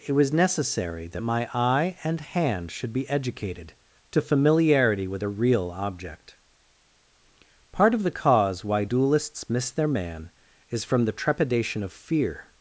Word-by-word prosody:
It 140 - -1
was 140 0 +3
necessary 150 - 0
that 85 - -8
my 115 +1 -2
eye 135 +9 +1
and 160 0 -2
hand 120 - -2
should 120 -3 -7
be 130 +1 -3
educated 105 - -5 0.4
to 155 - +3
familiarity 145 -8 +4
with 95 +1 -7
a 105 - -2
real 105 -3 +1
object. 90 -3 -9 1.4
Part 215 +5 +5
of 220 -4 0
the 180 - 0
cause 95 -7 +3
why 105 0 0
duelists 135 +6 0
miss 125 +1 -1
their 155 +4 0
man 85 - -4 0.4
is 115 -3 -3
from 125 -2 +2
the 110 - -1
trepidation 125 -8 -1
of 95 - -8
fear. 155 -4 -3
125 Hz, 150 wpm, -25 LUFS, 100-150 Hz, 1.4 s, Part